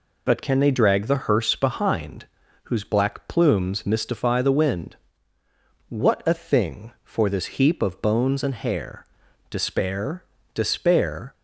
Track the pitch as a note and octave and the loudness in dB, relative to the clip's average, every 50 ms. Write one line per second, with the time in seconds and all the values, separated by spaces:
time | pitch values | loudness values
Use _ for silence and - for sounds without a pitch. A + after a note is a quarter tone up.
0 | _ _ _ _ _ B2+ A#2+ - - - C3+ C3+ C#3 C#3+ C3 B2 A2+ G2+ G2 G2+ | _ _ _ _ _ 0 0 0 0 0 2 4 4 2 4 4 4 4 4 2
1 | G#2 A#2 C#3 C3+ - - G#2+ A2+ - - - - - C3 - - G#3 G3 B2+ E2+ | 0 0 -2 -2 0 0 0 2 2 -2 -2 -2 -2 -2 -2 -2 -2 -2 -2 -2
2 | D2+ D#2 - - - _ _ _ _ _ _ _ _ - B2+ G#2+ G2+ _ - G#2 | -6 -10 -12 -16 -18 _ _ _ _ _ _ _ _ -4 -4 -4 -2 _ 2 2
3 | G2+ G#2 - - _ - - E3+ E3+ D#3 A2+ F#2+ F2+ F#2 G2 - - G2+ G#2+ A2 | 2 0 -2 -8 _ -4 0 4 4 4 4 4 0 -2 -4 -4 -2 -2 -2 -2
4 | - - A#2+ - - A#2+ A#2+ B2 B2+ C#3 C3+ D3 D#3 C#3+ G2+ F2 D#2+ - - _ | -2 -6 -6 -2 -2 0 0 2 2 2 2 2 2 0 0 -2 -6 -10 -14 _
5 | _ _ _ _ _ _ _ _ _ _ _ _ _ _ _ _ _ _ A#2+ G#2+ | _ _ _ _ _ _ _ _ _ _ _ _ _ _ _ _ _ _ -6 0
6 | B2 G3+ - - - E3 F3 - - - - B2+ G2 D#2+ C2+ A#1 - A#2 _ _ | 0 0 0 2 0 -2 -2 -2 0 0 2 2 2 0 -6 -10 -14 -18 _ _
7 | _ _ - - A2 G2+ G2 F#2 - - - - C3+ C#3 - - A2+ G2 F2+ _ | _ _ -2 0 0 2 0 -2 -4 -6 0 2 2 2 2 0 -2 -4 -2 _
8 | - G#2+ A2 A#2 B2 C3+ C3+ C3+ - C#3 C3 - - B2 G2+ E2 C2 G#1 - - | -2 0 2 2 0 0 -2 -2 -4 -4 -6 -4 -4 -4 -4 -4 -6 -8 -14 -18
9 | - _ _ _ _ _ _ _ _ _ - F#2+ - - - A2+ F#2+ F#2 F#2+ G2 | -20 _ _ _ _ _ _ _ _ _ -6 -6 -6 -4 -2 -2 -2 -2 -2 -4
10 | G#2 C3 E3+ F3+ _ _ _ _ _ _ _ - G#2+ - - - _ F3 F3+ D3+ | -4 -4 -6 -8 _ _ _ _ _ _ _ -4 -2 -2 -4 0 _ 2 4 4
11 | G2 D#2 D2 D#2 G#2+ C#3 _ _ | 2 0 -4 -8 -10 -12 _ _